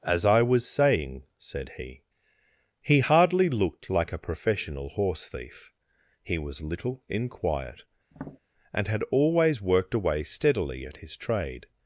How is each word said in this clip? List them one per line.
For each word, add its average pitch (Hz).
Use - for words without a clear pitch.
"As 87
I 107
was 120
saying," 76
said -
he, 64
"he 143
hardly 175
looked 101
like 87
a 85
professional 78
horse 92
thief. -
He 85
was 73
little 87
in 117
quiet, 71
and 98
had 110
always 156
worked 92
away 80
steadily 76
at 67
his -
trade. 76